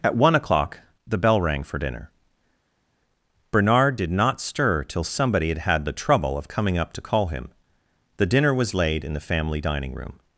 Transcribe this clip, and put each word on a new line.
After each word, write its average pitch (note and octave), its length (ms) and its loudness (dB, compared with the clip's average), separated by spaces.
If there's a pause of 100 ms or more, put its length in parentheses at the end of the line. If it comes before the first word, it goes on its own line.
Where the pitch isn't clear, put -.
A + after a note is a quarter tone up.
"At A#2 140 2
one D3+ 160 6
o'clock D#2+ 460 0 (260)
the G#2+ 140 -2
bell A2 200 4
rang D2+ 220 0
for - 160 -8
dinner. C2 320 -6 (1400)
Bernard A#2 480 4
did F#2 140 -2
not G#2+ 320 0
stir F2+ 420 0
till E2+ 200 -4
somebody G2+ 440 0
had D#2+ 120 -2
had D#2+ 260 0
the D2 60 -2
trouble D2+ 440 0
of C#2+ 120 -8
coming G2+ 280 -2
up E2 180 -2
to - 80 -10
call G#2 260 -2
him. C2 220 -8 (680)
The G2+ 80 4
dinner C#3 280 2
was B2 200 -2
laid D#2+ 320 0
in D2+ 80 -6
the D2+ 60 -4
family D#2 420 -2
dining C#2 320 -4
room. B1 260 -12 (180)